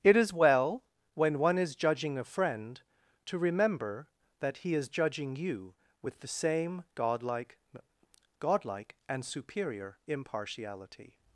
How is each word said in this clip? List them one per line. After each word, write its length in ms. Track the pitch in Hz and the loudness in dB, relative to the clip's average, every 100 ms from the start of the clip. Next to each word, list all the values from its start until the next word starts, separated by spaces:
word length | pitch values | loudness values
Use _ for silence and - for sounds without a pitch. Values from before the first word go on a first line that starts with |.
It 140 | 196 214 | 8 8
is 160 | 214 | 4
well, 500 | 175 156 131 139 233 _ _ _ | 6 8 8 4 -2 _ _ _
when 240 | - 156 147 | 0 2 4
one 220 | 160 185 | 2 2
is 160 | 175 | 0
judging 420 | 139 160 151 151 135 | 2 2 2 -2 -4
a 60 | |
friend, 580 | 120 - 180 113 110 127 _ _ _ _ - | -6 -2 0 -2 -8 -16 _ _ _ _ -8
to 100 | 180 | -2
remember 720 | 175 175 220 180 208 104 147 _ _ _ | 0 2 2 2 -4 -6 -12 _ _ _
that 180 | 139 131 | -6 -4
he 160 | 180 | -2
is 160 | 156 131 | -2 -2
judging 460 | - 160 156 139 | -2 -2 -2 -8
you 400 | 131 180 113 92 _ _ _ | -6 -6 -6 -10 _ _ _
with 200 | 139 - | -10 -10
the 60 | 131 | -10
same 580 | - 165 160 170 180 - | -4 0 0 -4 -8 -12
godlike 640 | - 117 117 120 120 120 - _ - _ _ _ _ _ _ | -4 -2 -2 -4 -6 -8 -18 _ -20 _ _ _ _ _ _
godlike 560 | 147 202 117 98 107 - - | 0 0 0 -8 -10 -20 -8
and 160 | 131 | -6
superior 760 | 127 147 - 202 180 104 98 - - | -6 -10 -8 -6 -4 -6 -10 -14 -8
impartiality. 1080 | 147 131 110 104 - 107 98 95 - - _ _ | -8 -6 -8 -8 -8 -10 -10 -14 -18 -20 _ _